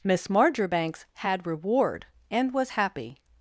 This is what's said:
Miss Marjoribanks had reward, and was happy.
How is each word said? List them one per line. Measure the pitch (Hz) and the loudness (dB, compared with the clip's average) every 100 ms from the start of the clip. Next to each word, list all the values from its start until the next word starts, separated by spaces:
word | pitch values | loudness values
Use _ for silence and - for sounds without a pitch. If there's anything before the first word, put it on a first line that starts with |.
Miss | 190 185 - | 2 0 2
Marjoribanks | 196 302 254 190 175 165 160 - - | 4 4 2 0 0 -2 -6 -18 -6
had | 202 190 175 | -4 -2 -4
reward, | 156 185 254 190 85 - _ _ | -6 0 2 2 -2 -12 _ _
and | 240 262 | -2 0
was | 269 254 | 0 -2
happy. | - 196 - 113 135 _ _ | -2 -2 -4 -10 -14 _ _